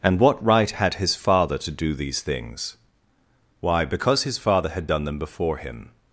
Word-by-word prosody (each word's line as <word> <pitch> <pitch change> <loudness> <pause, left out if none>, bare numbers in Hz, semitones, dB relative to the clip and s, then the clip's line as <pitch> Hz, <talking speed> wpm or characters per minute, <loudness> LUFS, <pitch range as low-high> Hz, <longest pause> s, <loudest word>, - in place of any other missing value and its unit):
And 95 -1 +4
what 135 -2 +5
right 110 -1 +5
had 95 -3 0
his 90 -3 +1
father 95 -5 +2
to - - -6
do 80 -1 -3
these 70 -2 -4
things? - - -6 0.8
Why, 85 -2 +1
because 130 - +1
his 135 -5 -3
father 95 -4 +2
had 90 -5 -7
done 75 -1 -1
them 75 0 -5
before 80 +1 -4
him. - - -13
90 Hz, 185 wpm, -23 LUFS, 80-105 Hz, 0.8 s, what